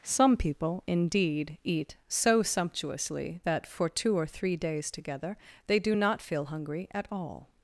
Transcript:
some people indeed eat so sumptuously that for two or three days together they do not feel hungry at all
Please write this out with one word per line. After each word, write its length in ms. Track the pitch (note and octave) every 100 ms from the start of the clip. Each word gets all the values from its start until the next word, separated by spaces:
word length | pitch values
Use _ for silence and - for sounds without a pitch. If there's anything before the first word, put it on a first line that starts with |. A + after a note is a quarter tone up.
some 320 | - - C4+
people 480 | A#3+ D#3+ C#3+ D#3+ F3+ -
indeed 680 | F3 F3 G3+ F3 D3 D3+ D3+
eat 320 | - D#3+ C#3+ - _
so 340 | - A#3 A3+
sumptuously 960 | G#3 - F3 - D3 C#3+ - D3 C#3 E3+
that 240 | - D#3+ -
for 200 | - E3+
two 300 | - A3+ F#3+
or 80 |
three 300 | D#3+ - F#3+
days 340 | E3+ E3+ D3+ -
together 480 | - D3+ C#3 E3 G#3+ - - -
they 100 | G#3
do 180 | G#3+
not 280 | G#3+ G3+ A3
feel 240 | - D#3 C#3+
hungry 420 | D#3 D3+ D#3 F#3+
at 140 | G3+ G3+
all 380 | G3+ D#3+ D2 - _